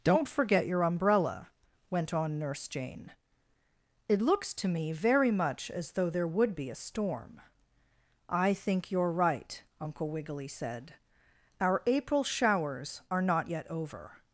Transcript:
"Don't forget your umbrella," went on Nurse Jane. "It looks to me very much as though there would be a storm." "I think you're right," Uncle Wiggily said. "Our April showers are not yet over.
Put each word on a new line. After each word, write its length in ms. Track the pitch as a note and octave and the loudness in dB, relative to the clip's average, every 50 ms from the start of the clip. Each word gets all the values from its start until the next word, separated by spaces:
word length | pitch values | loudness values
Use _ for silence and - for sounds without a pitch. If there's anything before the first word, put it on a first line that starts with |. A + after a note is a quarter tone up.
| _ | _
"Don't 240 | D#3+ C#4 D#4+ D4 | 6 4 4 4
forget 380 | - - - C4+ G3+ G#3 F3+ - | 2 0 0 2 4 4 4 4
your 180 | - F3+ F3+ F3 | 2 0 2 2
umbrella," 640 | E3+ F3 E3 F3+ G3+ G#3 G3+ E3 B2 F#2+ F#2 - - _ _ _ _ _ _ _ _ | 2 2 2 4 4 4 4 4 0 -4 -8 -12 -16 _ _ _ _ _ _ _ _
went 240 | F#3+ F3 D#3+ - F3 | -2 -2 -2 0 -2
on 260 | D#3+ D#3+ D#3 D3+ D3+ | -2 -2 -2 -2 -4
Nurse 280 | D3+ C#3 C#3 - - | -4 -4 -6 -6 -8
Jane. 440 | - - C#3+ B2+ B2+ - - - - - _ _ _ _ _ _ _ _ _ _ _ _ _ _ _ _ _ _ - | -8 -6 -6 -6 -6 -10 -14 -16 -16 -20 _ _ _ _ _ _ _ _ _ _ _ _ _ _ _ _ _ _ 0
"It 120 | G#3 G3 | 2 2
looks 320 | A3 C#4 G4 G4+ - - - | 4 2 2 2 0 -10 -8
to 120 | - - | -4 -2
me 240 | F#3+ E3+ E3 D#3+ D#3 | -2 0 0 -2 -4
very 400 | D#3+ D3+ F3+ A#3 B3+ C#4 C4+ B3 | -4 0 2 4 4 6 4 4
much 380 | A3 F#3+ E3+ C#3+ C3 - - - | 2 2 0 0 -2 -4 -10 -8
as 220 | - F3 D#3+ - | -6 -8 -8 -4
though 180 | - F#3+ F#3 E3+ | -2 -2 -2 0
there 180 | D#3+ F3+ F3 | 0 -2 -2
would 280 | E3 D#3+ G3+ A#3+ A3+ F#3 | 0 2 2 0 0 0
be 140 | D3+ C#3 B2+ | -6 -8 -8
a 60 | A2 | -8
storm." 680 | - - - - A3 G#3 F#3+ D3 A2 - - - - - _ _ _ _ _ _ _ _ _ _ _ _ _ _ _ _ | -10 -14 -10 -6 -4 -4 -4 -4 -6 -8 -14 -18 -20 -20 _ _ _ _ _ _ _ _ _ _ _ _ _ _ _ _
"I 260 | - - F3 F#3 G3+ G3 | -4 -2 2 2 2 2
think 380 | - - G#3+ F#3+ F#3 - - | 0 0 0 0 0 -2 0
you're 200 | G3 F3+ F3+ F3 | 0 0 0 0
right," 520 | E3 F3 F3+ E3+ D3 A2+ - - - - - _ _ _ | 2 2 2 2 2 0 -6 -12 -14 -16 -16 _ _ _
Uncle 300 | D#3 D#3 D3 - D#3+ D3+ | -10 -10 -6 -6 -6 -4
Wiggily 380 | D#3 D#3+ D3 D#3 D3 C#3+ C#3 | -4 -6 -6 -6 -8 -8 -8
said. 480 | C3+ - - D3 A#2 A#2+ A#2+ C3 - - _ _ _ _ _ _ _ _ _ _ _ _ _ | -10 -8 -8 -6 -6 -6 -8 -12 -16 -20 _ _ _ _ _ _ _ _ _ _ _ _ _
"Our 240 | G3 F#3 F#3 - - | 2 2 2 2 2
April 380 | A#3+ C4 C#4+ - - D4 C#4+ C4 | 2 2 2 2 2 2 2 2
showers 760 | - - - B3+ A3 G3+ F#3 D#3 C#3+ C3+ B2+ C3+ - - - - _ | 0 0 2 2 4 4 2 0 -2 -6 -8 -10 -12 -14 -16 -8 _
are 100 | F#3 F#3 | -2 0
not 280 | F#3 F#3 E3+ E3 - - | 2 2 2 2 0 -2
yet 220 | E3+ D#3 - - | -6 -6 -6 -6
over. 520 | E3 E3 D#3+ D3 - - - - - - _ _ | -6 -6 -6 -6 -10 -14 -14 -16 -18 -20 _ _